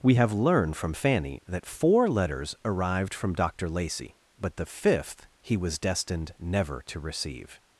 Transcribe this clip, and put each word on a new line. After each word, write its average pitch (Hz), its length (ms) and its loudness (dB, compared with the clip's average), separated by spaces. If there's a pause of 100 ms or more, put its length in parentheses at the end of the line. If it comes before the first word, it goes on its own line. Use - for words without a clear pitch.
We 127 120 8
have 120 180 6
learned 107 460 4
from 82 160 -2
Fanny 80 560 0
that 90 180 -6
four 220 420 4
letters 80 560 0
arrived 92 520 0
from 95 180 -2
Doctor 85 340 -2
Lacey; 82 520 -6 (180)
but 92 200 -6
the 82 100 -4
fifth - 580 -2 (160)
he 113 160 -2
was 87 220 -4
destined 87 600 -4
never 87 440 -4
to - 180 -12
receive. 73 640 -10 (180)